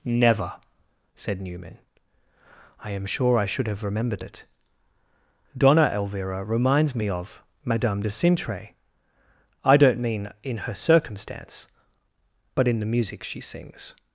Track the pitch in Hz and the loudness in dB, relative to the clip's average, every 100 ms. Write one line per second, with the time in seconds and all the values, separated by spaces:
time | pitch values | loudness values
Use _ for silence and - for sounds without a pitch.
0 | 127 120 120 104 90 - _ _ _ _ | 0 4 4 4 -2 -8 _ _ _ _
1 | _ - - 98 92 87 87 - _ _ | _ -10 -6 -6 -6 -10 -12 -18 _ _
2 | _ _ _ _ _ - - _ 107 101 | _ _ _ _ _ -20 -20 _ -8 -6
3 | 98 - 123 120 101 - 107 104 104 104 | -4 0 2 2 0 -2 -2 -2 -2 -2
4 | 120 101 - - - _ _ _ _ _ | -2 -4 -8 -14 -20 _ _ _ _ _
5 | _ _ _ _ _ 127 135 156 156 104 | _ _ _ _ _ 2 6 6 4 0
6 | 101 98 95 95 101 113 127 143 156 120 | -4 -4 -4 -6 -2 0 2 2 2 0
7 | 104 90 85 - _ _ 123 113 113 101 | -2 -2 -6 -14 _ _ -4 0 0 0
8 | 104 - 175 175 - 95 104 _ _ _ | -2 2 2 2 -2 -8 -10 _ _ _
9 | _ _ _ _ _ _ 135 139 135 117 | _ _ _ _ _ _ 4 6 6 4
10 | 120 110 101 - 139 113 - 101 - 160 | -2 -4 -6 -10 -8 -6 -6 -4 4 4
11 | - 101 - - - - - _ _ _ | 4 -10 -10 -12 -12 -12 -14 _ _ _
12 | _ _ _ _ _ - 123 113 107 120 | _ _ _ _ _ 0 2 2 0 0
13 | 113 104 - - - - - - - - | 0 -6 -10 -8 -6 -8 -12 -10 -10 -10
14 | _ | _